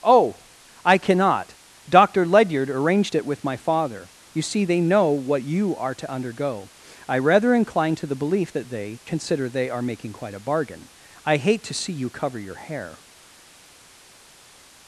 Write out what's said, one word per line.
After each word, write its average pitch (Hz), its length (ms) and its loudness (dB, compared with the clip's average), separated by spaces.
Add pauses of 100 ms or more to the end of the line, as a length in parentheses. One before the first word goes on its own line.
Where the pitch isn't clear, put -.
Oh! 202 340 4 (460)
I 185 140 6
cannot" 180 560 2 (360)
"Doctor 185 360 6
Ledyard 170 440 4
arranged 165 440 2
it 151 120 0
with 139 180 -4
my 131 140 -4
father. 139 540 -4 (220)
You 160 80 -2
see, 202 220 -2
they 175 160 0
know 175 320 4
what 139 320 -2
you 170 320 -2
are 131 200 -6
to - 140 -12
undergo. 127 600 -8 (360)
I 131 120 -2
rather 196 360 4
incline 170 420 0
to 160 120 -10
the 139 80 -4
belief 156 400 -4
that 139 160 -6
they 110 380 -10
consider 147 420 -4
they 127 220 -4
are 120 100 -6
making 120 320 -8
quite 101 220 -14
a 101 60 -14
bargain. 127 500 -6 (340)
I 156 140 2
hate 202 240 0
to - 120 -12
see - 200 -6
you 127 160 -6
cover 127 280 -8
your 95 180 -12
hair. 107 440 -12 (1900)